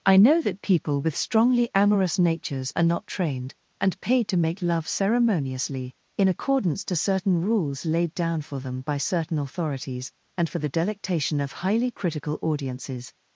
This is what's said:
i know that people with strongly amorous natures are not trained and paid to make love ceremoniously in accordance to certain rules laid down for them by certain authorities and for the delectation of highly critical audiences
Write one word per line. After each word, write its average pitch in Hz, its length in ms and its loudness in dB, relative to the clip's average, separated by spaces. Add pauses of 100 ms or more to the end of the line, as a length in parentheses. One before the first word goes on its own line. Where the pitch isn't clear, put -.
i 190 140 6
know 277 240 8
that 196 220 -4
people 160 360 2
with 151 160 0
strongly 240 600 2
amorous 202 420 2
natures 165 580 0
are - 60 0
not 170 240 0
trained 131 480 -4 (260)
and 196 220 0
paid 240 280 0
to 180 80 0
make 170 260 0
love 170 240 0
ceremoniously 147 1040 -2 (240)
in 196 100 4
accordance 196 580 0
to 180 100 -2
certain 185 480 0
rules 180 420 -2
laid 165 300 0
down 165 260 -2
for 139 180 -6
them 127 220 -4
by 143 160 -2
certain 165 400 -2
authorities 135 760 -4 (240)
and 170 140 0
for - 80 -6
the 147 120 -2
delectation 165 720 -2
of 139 120 -2
highly 226 400 0
critical 151 500 -4
audiences 135 720 -4 (220)